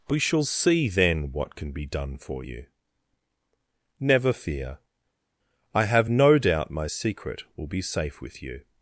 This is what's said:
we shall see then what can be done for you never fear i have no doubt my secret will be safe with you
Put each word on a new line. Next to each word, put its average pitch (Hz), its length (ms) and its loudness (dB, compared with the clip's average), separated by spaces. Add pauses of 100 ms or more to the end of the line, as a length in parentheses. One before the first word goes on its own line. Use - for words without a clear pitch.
we 151 100 2
shall 156 240 0
see 165 460 2
then 85 420 2
what 71 240 -6
can 76 160 -8
be 73 140 -6
done 69 320 -6
for 65 260 -10
you 64 240 -12 (1400)
never 131 320 4
fear 67 460 -6 (920)
i 110 120 2
have 113 260 2
no 139 280 6
doubt 82 340 2
my 78 160 -4
secret - 580 -6 (140)
will 78 100 -8
be 92 140 -4
safe - 400 -6
with - 220 -14
you 65 200 -12 (180)